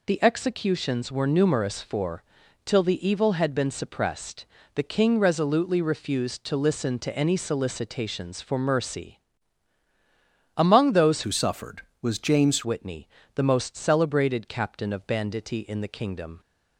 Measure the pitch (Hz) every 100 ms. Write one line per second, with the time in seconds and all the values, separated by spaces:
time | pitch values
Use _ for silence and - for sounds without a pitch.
0 | - 196 226 - 254 - 202 180 - 123
1 | 117 131 135 160 196 127 98 - - 110
2 | 90 85 _ _ _ _ - 202 180 180
3 | 185 196 214 170 165 139 139 - - -
4 | 98 78 - - - _ _ - - -
5 | 226 226 196 156 147 156 180 180 160 151
6 | - 135 123 - - 143 147 151 143 123
7 | - 131 156 180 - 143 127 - 117 -
8 | 110 - 87 90 - 131 131 131 - -
9 | 87 - _ _ _ _ _ _ _ _
10 | _ _ _ _ _ - 175 226 285 185
11 | 156 156 107 - 104 - 58 - - _
12 | 120 104 - 147 143 139 113 - 95 80
13 | - _ _ - 135 127 - - - 156
14 | 160 143 139 123 - - 107 - 104 101
15 | - 113 104 110 - 113 - 107 104 -
16 | 107 85 82 82 _ _ _